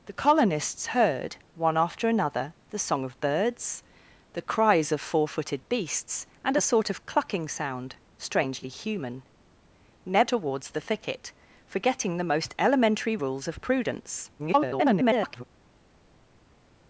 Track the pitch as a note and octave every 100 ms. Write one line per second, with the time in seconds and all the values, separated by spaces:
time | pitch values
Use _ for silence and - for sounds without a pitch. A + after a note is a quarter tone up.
0 | - - C#4+ D#4 A3 D3+ - - - B3
1 | G3+ C3 - - _ E3+ E3 D#3+ E3+ -
2 | A3+ A3+ D3+ B2+ C#3 - _ G#3 - D3
3 | C3 - C#3+ D3+ A3+ A#3+ - - _ -
4 | - - _ - - - A3 F3 D3+ D3
5 | - D#3+ D3+ - D3 C3+ _ B3 D#3+ -
6 | - - - _ - C4+ - A3+ A3 F#3
7 | - D4 - F#3 D#3 - D3 B2+ B2+ -
8 | _ _ - - B2+ C3 C3 - A3 G#3
9 | B2+ B2+ - _ _ _ _ _ _ _
10 | - G3 B3 A#3+ D#3 C3+ - D#3 - G#3+
11 | - - - _ _ - _ F#3+ B3 B3+
12 | G3+ E3+ F3 D#3 - - G3 C#4 A3+ G#3+
13 | A#3 A3 C3+ C3+ D3+ - - C4 F3 -
14 | - - - _ D3+ C#4 D4+ G4+ C#4+ G3
15 | A#3+ A3+ F#3+ - - _ _ _ _ _
16 | _ _ _ _ _ _ _ _